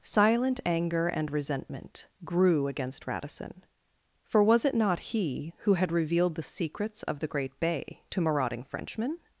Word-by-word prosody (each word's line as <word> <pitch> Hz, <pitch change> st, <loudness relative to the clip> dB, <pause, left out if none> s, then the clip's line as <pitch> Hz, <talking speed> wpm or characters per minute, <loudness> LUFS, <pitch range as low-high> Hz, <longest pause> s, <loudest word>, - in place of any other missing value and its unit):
Silent 235 Hz, +5 st, +4 dB
anger 170 Hz, 0 st, +1 dB
and 155 Hz, -4 st, -2 dB
resentment 145 Hz, -2 st, -4 dB, 0.2 s
grew 175 Hz, -5 st, +4 dB
against 135 Hz, -1 st, -5 dB
Radisson; 165 Hz, +5 st, -5 dB, 0.6 s
for 215 Hz, -2 st, +5 dB
was 230 Hz, +4 st, +6 dB
it 280 Hz, -, +2 dB
not 205 Hz, -6 st, +3 dB
he 165 Hz, -, -3 dB
who 200 Hz, -2 st, +4 dB
had 180 Hz, -1 st, +1 dB
revealed 170 Hz, +1 st, +2 dB
the 160 Hz, -, -4 dB
secrets 205 Hz, +9 st, -3 dB
of 145 Hz, -, -4 dB
the 155 Hz, -, -2 dB
great 135 Hz, -2 st, -4 dB
Bay 165 Hz, -3 st, -2 dB
to -, -, -2 dB
marauding 130 Hz, -7 st, 0 dB
Frenchmen? 240 Hz, -, -5 dB
170 Hz, 155 wpm, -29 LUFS, 150-205 Hz, 0.6 s, was